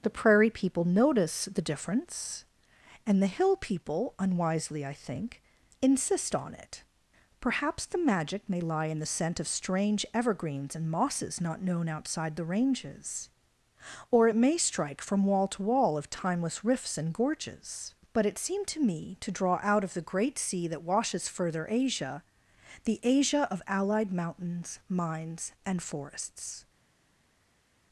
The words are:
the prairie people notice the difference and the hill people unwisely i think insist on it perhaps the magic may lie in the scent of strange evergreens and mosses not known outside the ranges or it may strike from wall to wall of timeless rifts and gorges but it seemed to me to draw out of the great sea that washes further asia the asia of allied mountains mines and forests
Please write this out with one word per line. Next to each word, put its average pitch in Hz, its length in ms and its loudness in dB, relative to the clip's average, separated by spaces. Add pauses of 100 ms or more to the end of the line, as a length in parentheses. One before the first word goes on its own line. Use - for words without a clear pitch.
the 214 60 0
prairie 214 400 6
people 175 340 -2
notice 196 640 4
the 196 140 -2
difference - 800 -4 (600)
and 196 160 6
the 196 60 4
hill 370 280 4
people 180 640 -4
unwisely 160 680 0
i 139 100 -8
think - 500 -10 (360)
insist 262 540 2
on 139 220 -4
it - 280 -18 (560)
perhaps - 460 -2
the - 140 -4
magic 196 480 0
may 175 140 -2
lie 160 260 -2
in 156 100 -4
the 156 80 -4
scent 170 340 -2
of 160 80 -4
strange 202 640 0
evergreens 165 640 -2
and 160 140 -4
mosses 170 500 -2
not 165 220 -4
known 170 260 -2
outside 160 480 -4
the 170 100 -4
ranges 202 840 -2 (800)
or 226 180 8
it 220 80 4
may 254 220 6
strike 147 460 -2
from 196 240 2
wall 196 220 4
to - 140 -8
wall 208 360 4
of 143 100 -6
timeless 175 560 -2
rifts 247 320 0
and 160 160 -2
gorges - 840 -4 (200)
but 220 100 4
it 208 140 0
seemed 381 300 -4
to 311 140 -2
me 180 380 0
to - 120 -6
draw 180 300 2
out 208 220 2
of 180 80 -8
the 175 100 -6
great 208 360 -2
sea 175 280 -2
that 160 160 -4
washes 185 460 0
further 165 420 -4
asia 214 540 -2 (640)
the 220 160 0
asia 277 480 4
of 180 180 -4
allied 196 460 0
mountains 175 720 -6
mines 165 640 -4 (140)
and 185 160 -2
forests - 840 -10 (1300)